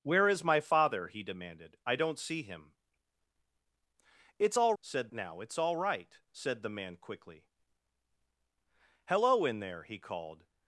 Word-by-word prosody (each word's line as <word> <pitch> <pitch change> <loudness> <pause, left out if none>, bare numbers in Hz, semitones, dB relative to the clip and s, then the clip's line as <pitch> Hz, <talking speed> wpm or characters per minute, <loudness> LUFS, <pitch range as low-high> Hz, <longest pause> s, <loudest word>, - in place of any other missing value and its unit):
"Where 185 +7 +6
is 195 -3 +3
my 160 -2 +6
father?" 155 0 +3
he 105 - -10
demanded. 85 -4 -12
"I 120 0 +3
don't 160 +2 0
see 160 -1 -4
him." 80 - -15 1.7
"It's 210 +2 +3
all 235 -2 +6
said 115 -3 -4
now 100 -8 -9
it's 115 +8 -10
all 165 +1 +1
right," 185 - -3
said - - -4
the - - -4
man 95 -4 -9
quickly. - - -15 1.6
"Hello 250 +4 +5
in 110 -3 -1
there!" 90 -5 -9
he 105 +2 -11
called. 80 -2 -10
120 Hz, 145 wpm, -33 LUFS, -, 1.7 s, Where